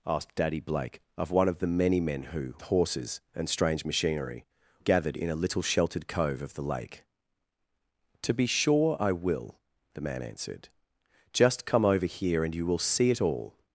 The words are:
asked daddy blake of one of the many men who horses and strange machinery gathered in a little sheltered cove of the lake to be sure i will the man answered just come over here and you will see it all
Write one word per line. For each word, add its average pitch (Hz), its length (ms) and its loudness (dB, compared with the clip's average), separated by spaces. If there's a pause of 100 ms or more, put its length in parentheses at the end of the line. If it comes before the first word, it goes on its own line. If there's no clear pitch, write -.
asked 80 300 -2
daddy 80 240 0
blake 69 420 -4 (160)
of 85 140 -2
one 92 160 6
of 87 120 0
the 92 80 0
many 90 320 4
men 73 240 -2
who 67 380 -6
horses 80 580 0 (140)
and 82 140 -4
strange 80 380 0
machinery 73 600 -2 (320)
gathered 82 400 2
in 82 120 -2
a 80 60 -2
little 90 260 -2
sheltered 85 480 0
cove 71 320 -2
of 69 140 -10
the 73 80 -8
lake 69 420 -8 (1200)
to 123 100 0
be 123 140 0
sure 151 520 2
i 101 140 2
will 85 480 -4 (320)
the - 80 -10
man 65 220 -4
answered 52 440 -12 (680)
just - 320 4
come 110 200 4
over 98 200 4
here 85 380 0
and 82 100 -2
you 85 140 -2
will 87 120 0
see - 320 2
it 117 100 0
all 64 400 -2 (140)